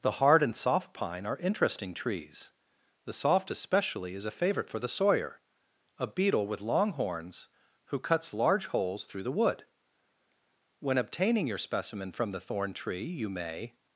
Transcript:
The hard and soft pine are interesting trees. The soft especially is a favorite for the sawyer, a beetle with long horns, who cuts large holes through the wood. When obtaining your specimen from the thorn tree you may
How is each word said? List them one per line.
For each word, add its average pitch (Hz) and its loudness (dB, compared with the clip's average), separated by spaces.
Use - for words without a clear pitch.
The - 2
hard 147 6
and 117 0
soft 151 0
pine 90 -4
are 120 -2
interesting 160 0
trees. 85 -6
The 113 -6
soft 175 2
especially 95 0
is 98 -6
a 107 -2
favorite 175 -2
for 113 -4
the 117 -4
sawyer, 127 2
a - 0
beetle 139 2
with 104 -2
long 160 2
horns, 90 -4
who 135 -4
cuts - 0
large 156 2
holes 98 -2
through 95 -8
the 120 -2
wood. 175 0
When 131 2
obtaining 196 2
your 107 -2
specimen 98 -4
from 107 -2
the 95 -6
thorn 98 -4
tree 92 -4
you 143 -4
may 90 -6